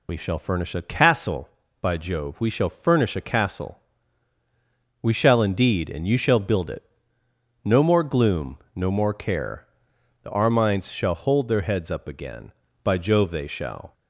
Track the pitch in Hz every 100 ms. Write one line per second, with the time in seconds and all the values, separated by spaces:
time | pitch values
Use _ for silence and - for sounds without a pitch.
0 | - 82 - 80 - 90 85 90 - -
1 | 160 160 - 71 - _ _ _ 92 85
2 | 82 82 71 - 113 - 90 - - 170
3 | 117 - - 117 101 - - - _ _
4 | _ _ _ _ _ _ _ _ _ _
5 | 113 110 147 120 104 95 127 95 78 73
6 | 87 123 - 120 95 104 85 - _ _
7 | _ _ _ _ _ _ 104 120 160 170
8 | 151 127 113 85 67 67 _ - 92 101
9 | 104 104 - 85 57 52 _ _ _ _
10 | _ _ - 101 113 117 110 98 - -
11 | 95 85 - 143 120 107 98 95 80 82
12 | - 67 69 57 - _ _ _ - 92
13 | 87 107 92 80 73 - 64 50 - _